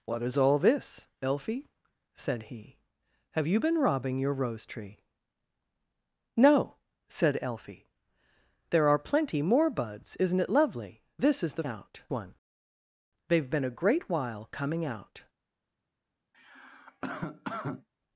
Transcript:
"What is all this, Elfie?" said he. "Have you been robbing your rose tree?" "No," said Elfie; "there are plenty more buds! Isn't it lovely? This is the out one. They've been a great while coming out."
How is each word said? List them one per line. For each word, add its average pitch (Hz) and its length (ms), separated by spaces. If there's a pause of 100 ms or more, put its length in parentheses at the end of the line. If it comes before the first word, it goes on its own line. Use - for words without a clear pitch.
"What 117 180
is 123 140
all 139 220
this, - 480 (140)
Elfie?" 147 460 (480)
said 120 280
he. - 360 (520)
"Have 151 160
you 190 120
been 330 180
robbing 135 420
your 139 140
rose 123 320
tree?" 101 380 (1300)
"No," 277 400 (320)
said 147 340
Elfie; 113 440 (840)
"there 156 180
are 147 120
plenty 277 420
more 254 280
buds! 113 480
Isn't 185 220
it 185 100
lovely? 170 540 (140)
This 277 260
is 156 100
the 160 100
out 113 480
one. 104 260 (920)
They've 160 220
been 143 140
a 131 60
great 202 400
while 120 420
coming 156 320
out." 117 400 (3000)